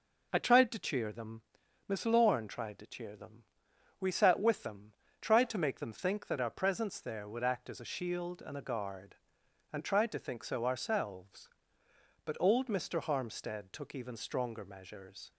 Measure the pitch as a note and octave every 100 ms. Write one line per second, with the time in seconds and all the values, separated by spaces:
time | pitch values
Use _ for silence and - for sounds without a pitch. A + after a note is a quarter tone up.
0 | _ _ _ E3+ - A#3+ B3+ G#3+ - C3+
1 | G#2+ G#2+ A2 A2+ _ _ _ _ - G3
2 | A3+ A#3 A3+ C3 G#2+ - A2 G2+ G#2+ -
3 | A2 G#2 G2+ A2 _ _ _ _ _ _
4 | F#3+ - G3 F3 G#3+ - A2+ G2+ G#2 _
5 | _ _ - A3 B3 G3+ D3+ - B2 -
6 | F3+ G3+ - C#3+ A#2+ - F#3+ F#3 A3 -
7 | - A2 G#2 A#2 B2 B2 - G#2 A#2+ -
8 | F3 F3 F3 F3 - C#3+ - A#2 G2 F#2+
9 | G2 - _ _ _ _ _ - - G3
10 | A3+ C3+ - A#2+ - B2+ A#2+ B2+ - G#3+
11 | A2 F#2 F#2 - - _ _ _ _ _
12 | _ _ - - F#3 A#3+ B3+ G3 - E3+
13 | - C#3 A#2+ - A#2+ G#2+ F#2+ - D3 C#3
14 | A#2+ A2+ - C3+ B2 A2 F#2+ G2 F#2 G#2
15 | F#2+ G2+ -